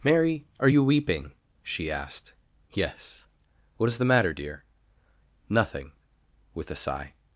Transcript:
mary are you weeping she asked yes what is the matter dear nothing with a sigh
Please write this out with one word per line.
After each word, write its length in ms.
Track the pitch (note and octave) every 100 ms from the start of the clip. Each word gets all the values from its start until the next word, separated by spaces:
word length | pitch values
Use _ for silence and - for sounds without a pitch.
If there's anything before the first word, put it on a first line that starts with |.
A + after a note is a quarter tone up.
mary 440 | C#3 E3 E3 D#3 - _
are 100 | C3+
you 180 | C#3+
weeping 480 | C3+ D3 D3 D#2+ D2 _ _ _
she 300 | - - D#2
asked 420 | D2 C#2+ - - _ _ _ _
yes 540 | G#2 E2 - - - _ _ _ _ _ _
what 100 | A#2
is 100 | A#2
the 60 |
matter 280 | B2+ B2+ F#2+
dear 320 | C#2+ D2 D2 _ _ _ _ _ _ _ _ _
nothing 440 | A2 G#2 C#2+ C#2+ _ _ _ _ _ _
with 180 | E2 D#2
a 40 |
sigh 400 | - - C#2 C#2+ _ _